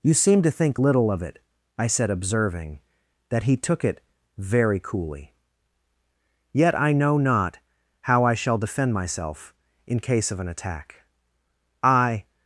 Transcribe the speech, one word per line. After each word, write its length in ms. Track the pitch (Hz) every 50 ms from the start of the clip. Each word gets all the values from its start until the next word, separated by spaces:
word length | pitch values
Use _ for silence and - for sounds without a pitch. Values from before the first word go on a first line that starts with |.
| -
"You 100 | 147 160
seem 280 | - - 196 202 202 165
to 80 | 160
think 280 | - - 165 147 127
little 340 | - 131 143 135 127 117 107
of 100 | 101 85
it," 220 | 90 76 - - _ _ _ _ _ _ _
I 100 | - 113
said, 220 | 113 - - 120 101
observing 680 | 101 90 95 92 110 110 110 101 85 85 80 76 76 71 _ _ _ _ _ _ _ _ _ _
that 120 | 117 113 101
he 140 | 127 131
took 260 | 123 - - 170 - -
it 180 | 110 - - _ _ _ _ _ _ _
very 420 | - 98 95 113 120 117 107 101 92
coolly. 540 | - - - 98 85 78 73 71 71 - _ _ _ _ _ _ _ _ _ _ _ _ _ _ _ _ _ _ _ _ _ _ _ _ -
"Yet 200 | 131 160 170 -
I 200 | - 143 151 147
know 240 | 143 143 147 151
not 420 | 147 139 135 123 107 92 87 - - _ _ _ _ _ _ _ _
how 220 | - - 123 123
I 120 | 123 120 117
shall 240 | 110 - 131 117 107
defend 340 | 113 110 - - 135 127
myself 640 | 113 98 90 90 - - 85 78 78 - - - _ _ _ _ _ _ _
in 120 | - 123 117
case 320 | - - 127 113 107 -
of 80 | 104 92
an 100 | 92 87
attack." 480 | 85 - - 95 82 78 - - - _ _ _ _ _ _ _ _ _ _ _ _ _ _ _ _ _
"I 440 | - 131 131 127 123 120 117 104 - _ _ _ _